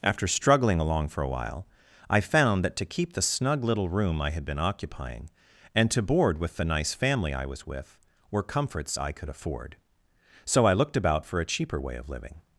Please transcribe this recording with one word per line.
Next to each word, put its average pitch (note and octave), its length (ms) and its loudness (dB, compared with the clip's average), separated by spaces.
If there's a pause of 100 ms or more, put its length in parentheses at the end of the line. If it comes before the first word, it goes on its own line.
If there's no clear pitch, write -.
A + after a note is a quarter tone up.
"After G2 240 0
struggling B2 520 4
along D#2 300 0
for - 120 -6
a C2+ 80 -2
while, B1 380 -6 (420)
I G#2 120 4
found A2 440 2
that D#2+ 120 -4
to G2 80 -4
keep F3 280 -4
the - 80 -2
snug C3+ 420 0
little G#2+ 260 0
room F2 320 0
I D2 100 -2
had D#2 140 -6
been C#2+ 140 -4
occupying, C#2+ 720 -6 (440)
and A2+ 180 4
to B2+ 100 2
board G#2+ 380 2
with E2+ 180 -4
the E2+ 80 0
nice D#2 280 0
family B2 400 0
I C2+ 120 -4
was C2+ 220 -10
with, C2+ 300 -12 (340)
were G2+ 120 0
comforts B2+ 540 -4
I C#2+ 160 -4
could D2 180 -10
afford; C2+ 460 -8 (680)
so A#2+ 200 6
I F#2+ 80 8
looked A2 220 2
about D#2+ 300 2
for F2+ 140 -2
a E2 60 0
cheaper E3 340 -4
way C2 160 -6
of B1+ 140 -12
living. - 320 -12 (160)